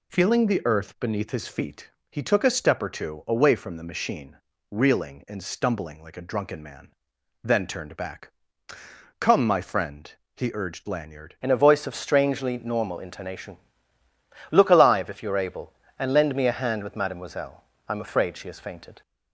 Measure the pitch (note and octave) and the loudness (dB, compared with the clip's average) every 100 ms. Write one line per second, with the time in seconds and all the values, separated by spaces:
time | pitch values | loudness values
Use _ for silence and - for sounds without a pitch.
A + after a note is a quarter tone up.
0 | _ - F#3 A#3 A3 G3 A#2+ G#2+ F#2+ _ | _ 0 4 4 2 2 2 0 -2 _
1 | A#2+ G#2+ G#2 B2 - - C#2+ - - _ | -4 -2 -4 -6 -6 -8 -8 -10 -20 _
2 | _ - - G3+ C4 - - C3 G2 - | _ -10 0 2 2 2 2 2 -4 -6
3 | E2+ D#2 - A#2 D3 A#2 G#2 E2 E2 F2+ | -8 -8 -4 4 4 4 -2 -10 -10 -8
4 | - - C#2 - _ _ _ G#2 C3+ A2 | -8 -8 -12 -20 _ _ _ 0 2 2
5 | D2+ C#2 - G2+ - - B2+ G#2+ E2 D2+ | -2 -12 -12 -12 -10 -2 -2 0 -4 -10
6 | D#2+ F2 F2 G#2+ F#2 E2+ D2+ C#2 - _ | -14 -14 -6 -6 -6 -12 -12 -18 -20 _
7 | _ _ _ _ A#2 A2+ F#2 F#2 D2+ - | _ _ _ _ 0 0 0 -8 -10 -10
8 | F2 - - _ _ _ - - - - | -10 -10 -20 _ _ _ -20 -20 -20 -20
9 | - _ - G#3 A#2 F#2+ - G#2 D#2+ D2 | -20 _ 4 4 4 2 0 -2 -2 -8
10 | - - _ - B2 G#2+ F#2 - - F2+ | -20 -20 _ -6 -6 -4 -6 -8 -8 -8
11 | D#2 D2+ D#2 _ B2+ B2 D3 D3 - - | -10 -16 -20 _ 0 6 6 6 0 -10
12 | - C#3+ C#3 C3+ C3 B2 A#2 A#2 G#2 F2 | 2 2 2 0 -4 -4 -2 -2 -2 -6
13 | F2+ - F#2+ F#2+ - F2+ _ _ _ _ | -10 -10 -10 -10 -14 -18 _ _ _ _
14 | _ _ _ - - E3 F#3+ F3 C3+ G#2 | _ _ _ -20 4 6 8 8 8 6
15 | F2+ G2 G#2+ G2 F#2 E2 D#2+ _ _ _ | -2 -8 -4 -2 -2 -6 -14 _ _ _
16 | C3 C#3+ D3+ C3 B2 A#2 B2+ G#2+ G2+ G#2+ | 2 2 2 0 -2 0 -4 -4 -6 -6
17 | F#2+ F2 F2+ F#2 D2 - _ _ - G#2 | -6 -6 -10 -10 -10 -14 _ _ -8 -8
18 | G2 C3 G#2 - F#2 D#2+ G#2 F2 - - | -2 -2 -2 -4 -14 -12 -12 -14 -18 -20
19 | _ _ _ | _ _ _